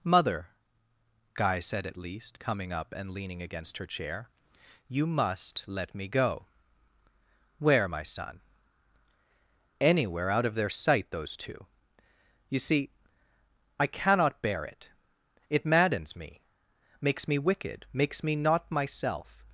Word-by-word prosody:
"Mother," 175 - +4 0.9
Guy 95 -5 +1
said 95 +3 +2
at 95 - -9
least, 105 +7 -9
coming 100 -6 -5
up 80 -2 -6
and 95 0 -8
leaning 95 -2 -8
against 85 -2 -6
her - - -8
chair, - - -7 0.6
"you 140 +4 0
must 135 - 0
let 95 -3 -6
me 95 -1 -8
go." 125 +3 +1 1.1
"Where, 140 -9 +6
my 85 - -6
son?" - - 0 1.4
"Anywhere 115 - +3
out 115 +4 +3
of 115 -2 -1
their 110 -2 0
sight - - +3
those - - -1
two. - - -10 0.8
You 135 - 0
see, 145 -1 +3 0.9
I - - +4
cannot 185 -7 +3
bear 105 -4 -2
it. - - -16 0.6
It 150 +1 +1
maddens 160 - +4
me - - -15 0.6
makes 140 +1 +1
me 145 -1 +2
wicked 190 +7 -2
makes 145 +4 +1
me 155 -1 +1
not 160 +3 +2
myself. 135 - -3
115 Hz, 130 wpm, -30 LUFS, 95-150 Hz, 1.4 s, Where